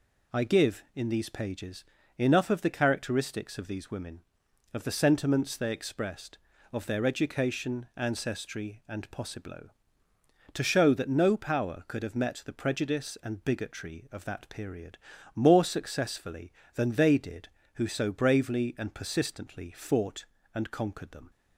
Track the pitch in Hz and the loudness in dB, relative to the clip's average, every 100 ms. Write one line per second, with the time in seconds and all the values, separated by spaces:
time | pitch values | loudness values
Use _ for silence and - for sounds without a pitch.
0 | _ _ _ 120 120 190 135 - _ - | _ _ _ -2 4 6 6 2 _ -6
1 | 113 113 110 - 104 92 92 90 _ _ | -2 -2 -2 -6 -6 -6 -10 -14 _ _
2 | _ - 123 170 180 190 170 - 139 135 | _ 0 6 6 4 0 0 2 2 2
3 | - 127 131 110 - - 92 95 - 101 | 0 0 0 -8 -10 -12 -8 -8 -6 -10
4 | 87 85 _ _ _ _ _ 113 123 - | -10 -14 _ _ _ _ _ -8 -6 2
5 | 147 147 139 139 139 - 117 110 - - | 4 4 4 2 0 -4 -4 -4 -8 -8
6 | 104 85 - - _ _ _ 120 - 107 | -8 -8 -18 -20 _ _ _ -8 -4 0
7 | 127 131 147 - 127 - 131 123 120 - | 0 0 -2 0 -2 -2 -6 -6 -8 -6
8 | 120 113 120 104 - 110 104 104 - 107 | -4 -2 -6 -8 -8 -10 -10 -12 -10 -10
9 | - - 117 - - 87 - _ _ _ | -10 -10 -10 -10 -14 -16 -18 _ _ _
10 | _ _ _ _ - - 131 185 160 123 | _ _ _ _ -14 -4 2 6 6 6
11 | 131 135 185 208 - 151 95 87 - 110 | 2 4 4 2 0 -2 -2 -6 -8 -6
12 | 110 120 123 - - - 135 135 139 147 | -4 -2 -2 -4 -14 -4 -2 -2 -2 -2
13 | - - 120 107 - 120 107 - 85 82 | -4 -10 -8 -4 -2 -2 -4 -10 -14 -14
14 | - 101 - 101 - - 101 90 82 - | -14 -12 -8 -10 -10 -10 -10 -10 -14 -18
15 | - - - - 135 180 170 - - - | -20 -20 -12 4 8 8 6 -4 -4 -6
16 | 123 - - 87 87 _ - - 120 113 | -4 -6 -10 -12 -14 _ -12 -2 0 4
17 | 156 143 - 85 - _ _ - 113 - | 6 6 2 -14 -16 _ _ -6 -4 0
18 | 107 95 127 135 127 123 120 - 107 - | -2 2 4 4 2 -2 -2 -4 -10 -8
19 | 98 - - - - - 87 - - 131 | -4 -2 -4 -6 -14 -12 -14 -14 0 2
20 | 98 - - _ _ 113 110 - 107 - | 2 -8 -20 _ _ -6 -6 -4 -6 -6
21 | - 76 - _ _ | -14 -16 -20 _ _